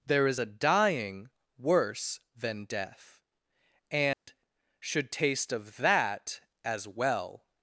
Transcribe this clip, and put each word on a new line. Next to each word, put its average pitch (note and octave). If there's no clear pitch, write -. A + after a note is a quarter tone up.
There C#3+
is C3
a B2
dying A#2+
worse B2
than A2
Death, -
And, C#3+
should C#3+
taste C#3
of G#2+
that B2+
as G#2+
well! G#2